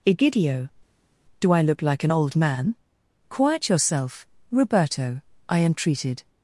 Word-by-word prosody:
Egidio! 185 - +2 0.7
do 185 -3 +4
I 170 -2 +4
look 155 -2 +1
like 145 -2 -1
an 155 - +2
old 155 -4 0
man?" 155 - 0 0.5
"Quiet 295 +1 +1
yourself, 145 -7 0 0.2
Roberto," 160 - 0 0.3
I 170 0 +2
entreated. 150 -6 -1
160 Hz, 120 wpm, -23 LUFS, 140-195 Hz, 0.7 s, do